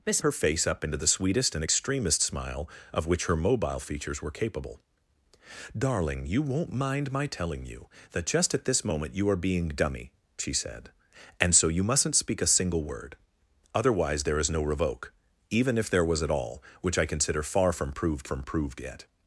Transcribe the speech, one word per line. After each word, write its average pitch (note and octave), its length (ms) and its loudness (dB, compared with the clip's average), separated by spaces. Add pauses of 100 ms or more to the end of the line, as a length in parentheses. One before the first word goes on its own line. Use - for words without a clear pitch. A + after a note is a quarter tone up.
Miss - 200 0
Her D3 100 4
face D#2 340 2
up D#2+ 180 0
into D2+ 140 -2
the C#2+ 100 0
sweetest G2 460 2
and D#2 100 -2
extremest G#2+ 600 0
smile C2 480 -4 (240)
of D#2 120 -2
which E2+ 200 0
her E2+ 100 2
mobile D#2+ 440 0
features D2+ 420 -8
were D#2 100 -6
capable. - 480 -6 (960)
"Darling, E2+ 480 0
you G2+ 160 2
won't D3 300 -2
mind C3+ 400 -2
my C#3 140 0
telling D#2 400 -4
you - 240 -14 (220)
that F2 140 -4
just - 280 2
at C#3 100 -2
this B2+ 200 0
moment D2+ 300 -2
you G2+ 140 2
are G2+ 80 4
being F2 320 0
dummy," C#2 440 -2 (260)
she - 160 -6
said, A1+ 360 -6 (480)
"and F2 160 4
so E2 140 6
you E2+ 160 2
mustn't C#3 320 2
speak - 240 0
a F2+ 60 2
single E2+ 360 2
word. - 340 -8 (580)
Otherwise E2 500 2
there D2+ 140 2
is D2+ 120 0
no D#2+ 140 0
revoke, D2 480 -2 (380)
even A#2+ 260 2
if A2 140 0
there F2 140 4
was D#2+ 180 2
at D2+ 80 -2
all, B1+ 340 -2 (160)
which F2 180 0
I E2 80 2
consider D2+ 360 0
far F#2 320 2
from C#2 180 -4
proved D#2 360 -2
from C2+ 180 -6
proved C#2+ 400 -2
yet." B1+ 260 -14 (200)